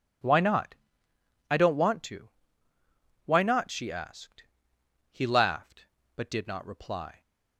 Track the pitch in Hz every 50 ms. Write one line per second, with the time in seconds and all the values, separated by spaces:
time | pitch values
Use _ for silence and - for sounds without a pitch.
0 | _ _ _ _ - 123 139 160 180 208 214 151 - _ - _ _ _ _ _
1 | _ _ _ _ _ _ _ _ _ _ 147 151 170 175 151 143 160 208 226 175
2 | - - 104 - - - _ _ _ _ _ _ _ _ _ _ _ _ _ _
3 | _ _ _ _ _ - 156 170 190 208 247 254 - - - - 123 101 82 87
4 | 78 - - - - _ _ - - _ _ _ _ _ _ _ _ _ _ _
5 | _ _ _ - 135 117 120 120 113 98 80 73 - _ _ - - _ _ _
6 | _ _ _ - 98 _ - 113 101 - 98 92 85 87 98 _ - - 104 90
7 | 80 76 - _ _ _ _ _ _ _ _